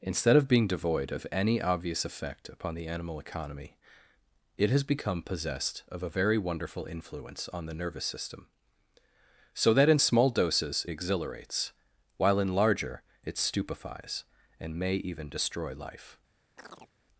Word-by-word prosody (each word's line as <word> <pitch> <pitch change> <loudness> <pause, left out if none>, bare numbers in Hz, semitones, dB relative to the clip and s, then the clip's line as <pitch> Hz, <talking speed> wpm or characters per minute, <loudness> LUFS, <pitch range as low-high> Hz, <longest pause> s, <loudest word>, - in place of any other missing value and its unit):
Instead 95 +6 +5
of 150 -2 +7
being 120 -5 +6
devoid 85 -6 -1
of - - -5
any 110 +5 +2
obvious 90 -2 0
effect - - -8
upon 80 - -7
the 85 0 -8
animal 85 -1 -6
economy, 75 -1 -10 0.8
it 105 +4 +3
has 140 +1 +4
become 140 - -1
possessed 85 -4 -4
of 90 - -8
a 90 - -4
very 100 +6 +3
wonderful 85 -4 -5
influence 85 0 -9
on 85 -3 -7
the 80 - -8
nervous 85 -3 -5
system; - - -6 1.1
so 110 - +5
that 140 +3 +8
in 155 -1 +8
small 125 -2 +6
doses 90 - +2
exhilarates, 90 -1 -3 0.5
while 100 +1 +4
in 95 -2 +1
larger 105 +1 +2 0.2
it - - -7
stupefies, - - -3 0.3
and 80 +1 -7
may 95 +1 0
even 80 -6 -6
destroy - - -2
life. - - -14
90 Hz, 145 wpm, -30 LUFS, 80-105 Hz, 1.1 s, that